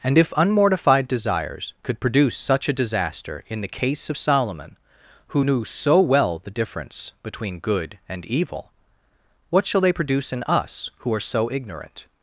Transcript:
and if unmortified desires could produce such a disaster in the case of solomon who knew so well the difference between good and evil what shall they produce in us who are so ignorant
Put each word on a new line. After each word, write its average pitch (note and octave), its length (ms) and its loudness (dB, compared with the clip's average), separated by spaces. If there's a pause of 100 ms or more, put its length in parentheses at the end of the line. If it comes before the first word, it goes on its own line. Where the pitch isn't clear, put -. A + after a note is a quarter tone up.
and C3 140 4
if E3 180 4
unmortified F#3 720 4
desires F#2 640 -2 (100)
could A#2+ 160 -4
produce B2+ 380 2
such - 300 0
a D3 60 -2
disaster F#2+ 760 -4
in A2 140 -6
the G2+ 60 -6
case - 420 -4
of D3 80 -2
solomon A2 640 -2 (500)
who C#3 160 0
knew C3+ 240 2
so D#3+ 360 2
well B2+ 380 2
the - 120 -12
difference - 640 -6 (100)
between G2 360 -8
good F2+ 400 -2 (100)
and F#2 160 -8
evil - 460 -4 (760)
what G3 160 2
shall G3 160 0
they F3+ 120 4
produce C#3 420 0
in B2 120 -6
us - 540 -2
who A#2 160 -2
are G#2+ 60 0
so A#2 300 0
ignorant A2 560 -10 (160)